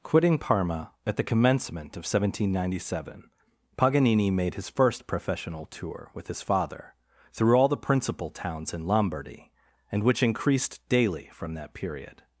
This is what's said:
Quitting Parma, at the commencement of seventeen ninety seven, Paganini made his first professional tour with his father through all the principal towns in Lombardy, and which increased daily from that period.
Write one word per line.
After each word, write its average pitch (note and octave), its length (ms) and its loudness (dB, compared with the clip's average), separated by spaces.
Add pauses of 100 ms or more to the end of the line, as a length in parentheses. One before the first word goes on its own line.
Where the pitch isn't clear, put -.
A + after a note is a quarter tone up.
Quitting D#3+ 360 4
Parma, F2 520 0 (140)
at A2 100 -2
the B2 80 -2
commencement A#2 720 2
of E2+ 120 -10
seventeen G2+ 440 0
ninety F#2 400 -2
seven, E2 400 -8 (480)
Paganini B2 540 4
made F2+ 240 0
his - 120 -8
first - 380 2
professional E2 640 -6
tour - 480 -10
with E2+ 120 -10
his - 140 -8
father - 540 -2 (360)
through A2+ 240 4
all C3 120 6
the C#3+ 100 0
principal B2+ 540 -2
towns D#2+ 420 -8
in E2 140 -6
Lombardy, E2+ 640 -2 (400)
and G#2 120 0
which A#2+ 200 2
increased B2+ 680 0
daily G#2+ 420 0
from D#2+ 220 -8
that D2+ 220 -12
period. - 480 -10 (160)